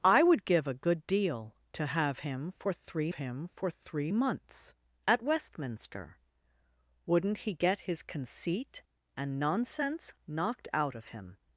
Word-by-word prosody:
"I 235 +12 +10
would 340 - +7
give 170 -5 +4
a 135 - 0
good 165 +5 +1
deal 165 - 0 0.2
to 150 - -1
have 145 -3 +1
him 140 +2 -4
for 195 +1 -2
three 160 -1 -3
him 135 +3 -6
for 185 0 -3
three 155 +1 -4
months 255 +5 -1 0.3
at 235 0 +6
Westminster. 170 - -3 0.9
Wouldn't 195 +5 +3
he 215 - -3
get 180 +5 +2
his 170 -4 -1
conceit 170 - -4 0.3
and 135 +1 -3
nonsense 275 - 0
knocked 165 +11 -2
out 145 -5 +1
of 115 0 -13
him!" 100 -4 -13
165 Hz, 145 wpm, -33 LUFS, 140-200 Hz, 0.9 s, I